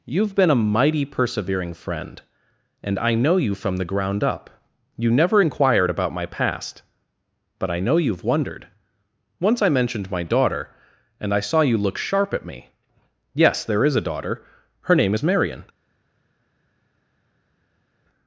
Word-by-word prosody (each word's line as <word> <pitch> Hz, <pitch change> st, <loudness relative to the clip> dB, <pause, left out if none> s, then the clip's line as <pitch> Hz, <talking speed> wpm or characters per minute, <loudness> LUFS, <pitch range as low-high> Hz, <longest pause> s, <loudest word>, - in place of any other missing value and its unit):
You've 195 Hz, -, -1 dB
been 190 Hz, -3 st, +4 dB
a 150 Hz, -, +5 dB
mighty 130 Hz, +7 st, +2 dB
persevering 95 Hz, -10 st, -3 dB
friend, -, -, -8 dB, 0.6 s
and 100 Hz, -1 st, -3 dB
I 115 Hz, +2 st, +1 dB
know 140 Hz, +11 st, +3 dB
you 115 Hz, -, 0 dB
from 100 Hz, -2 st, -4 dB
the 95 Hz, -, -2 dB
ground 100 Hz, +2 st, -2 dB
up. -, -, -2 dB, 0.5 s
You 115 Hz, 0 st, +1 dB
never 180 Hz, -, +5 dB
inquired 135 Hz, -, +3 dB
about 90 Hz, -, -2 dB
my -, -, -4 dB
past, -, -, -4 dB, 0.8 s
but 95 Hz, -, -3 dB
I 85 Hz, 0 st, -2 dB
know 120 Hz, -, +2 dB
you've 115 Hz, -, 0 dB
wondered. -, -, -2 dB, 0.7 s
Once 215 Hz, +6 st, +2 dB
I 200 Hz, -, +5 dB
mentioned 120 Hz, -8 st, -1 dB
my 90 Hz, -2 st, -3 dB
daughter, 85 Hz, -, 0 dB, 0.4 s
and 100 Hz, -1 st, -4 dB
I 100 Hz, -, +2 dB
saw 130 Hz, +11 st, +2 dB
you 120 Hz, -7 st, +2 dB
look 100 Hz, -2 st, -2 dB
sharp 195 Hz, 0 st, -1 dB
at -, -, -3 dB
me. -, -, -13 dB, 0.7 s
Yes, -, -, +4 dB
there 110 Hz, +5 st, +1 dB
is 145 Hz, -3 st, +2 dB
a -, -, +2 dB
daughter. -, -, -5 dB, 0.4 s
Her -, -, +4 dB
name 100 Hz, +1 st, +3 dB
is 110 Hz, +1 st, -1 dB
Marion. 185 Hz, +6 st, 0 dB
115 Hz, 155 wpm, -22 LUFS, 100-155 Hz, 0.8 s, a